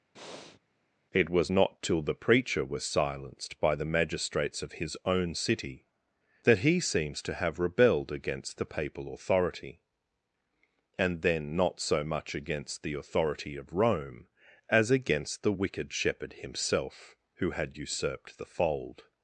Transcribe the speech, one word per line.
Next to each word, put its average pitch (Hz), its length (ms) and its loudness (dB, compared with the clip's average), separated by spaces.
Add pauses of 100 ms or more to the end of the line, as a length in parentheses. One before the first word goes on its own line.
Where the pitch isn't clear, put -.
(1120)
It 92 160 4
was 85 220 2
not 92 340 4
till - 200 2
the 76 200 -4
preacher 117 440 4
was 67 200 -6
silenced 69 760 -4
by 78 140 4
the 73 100 -4
magistrates 80 760 0
of 73 120 -10
his - 320 -6
own 90 300 2
city, - 500 -4 (580)
that 113 160 8
he 160 220 4
seems 76 400 -2
to 85 120 -4
have 82 260 -2
rebelled 87 520 4
against 71 460 -6
the - 80 -4
papal 69 480 -8
authority; 85 680 0 (1160)
and 90 220 0
then 80 340 0
not 90 240 2
so 78 240 0
much 76 320 -4
against 73 480 -6
the 76 120 -4
authority 73 600 -2
of 69 180 -12
Rome 80 540 0 (420)
as 110 220 4
against 82 520 0
the 107 100 2
wicked 87 420 -4
shepherd - 400 -2
himself, - 800 -4 (200)
who 87 160 0
had 73 260 -6
usurped - 640 -6
the - 80 -10
fold. 71 560 -2 (200)